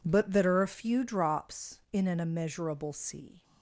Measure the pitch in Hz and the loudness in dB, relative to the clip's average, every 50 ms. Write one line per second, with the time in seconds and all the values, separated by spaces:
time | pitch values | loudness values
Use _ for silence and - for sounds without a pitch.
0 | - 165 165 202 214 - 190 202 185 180 180 185 196 185 - - - 226 233 254 | 0 4 4 4 4 4 2 4 4 6 4 4 2 0 -2 -6 -2 0 0 0
1 | 262 240 233 190 170 156 156 151 - - - - - - - - _ _ - 196 | 0 0 0 0 2 2 2 -2 -4 -8 -14 -14 -14 -14 -16 -20 _ _ 0 0
2 | 190 185 175 170 170 165 165 165 165 156 143 - 170 160 151 143 151 147 143 - | 2 2 0 0 -2 -2 -2 -2 -2 -4 -4 -4 -4 -4 -4 -4 -6 -8 -8 -8
3 | - - - 147 139 - - 170 _ _ _ _ | -10 -10 -10 -12 -16 -16 -20 -20 _ _ _ _